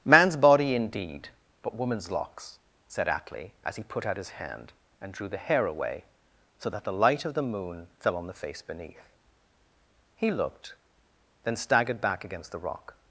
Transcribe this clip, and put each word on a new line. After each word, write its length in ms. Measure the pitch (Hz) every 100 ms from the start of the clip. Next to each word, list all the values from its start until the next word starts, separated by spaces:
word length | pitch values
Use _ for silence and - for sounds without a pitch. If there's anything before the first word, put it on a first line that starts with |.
"Man's 300 | - 156 180
body 380 | 156 143 143 143
indeed, 560 | 123 110 101 87 71 - - _ _
but 140 | -
woman's 340 | 113 123 110 87
locks," 480 | 87 - - - - _ _ _
said 200 | - 85
Atli 460 | 76 - 62 90 -
as 120 | -
he 80 | 98
put 200 | 104 120
out 140 | 107 98
his 120 | 92
hand 440 | - 78 55 60 _ _ _
and 140 | 98
drew 140 | - 101
the 100 | 98
hair 300 | - 147 98
away, 380 | 78 62 71 - _ _ _ _ _
so 140 | -
that 140 | 104
the 80 | 104
light 300 | 95 113 143
of 120 | 160
the 80 | 147
moon 440 | 131 104 90 85 85 _
fell 180 | 113 90
on 80 |
the 80 | 87
face 300 | - 78 71
beneath. 520 | - 82 80 80 - _ _ _ _ _ _ _ _ _ _
He 160 | _ 226
looked, 420 | 143 73 - - - _ _ _ _ _ _
then 120 | -
staggered 460 | 117 - 123 120 110
back 220 | 104 92
against 280 | 98 90 -
the 80 | 87
rock. 360 | 82 - - - _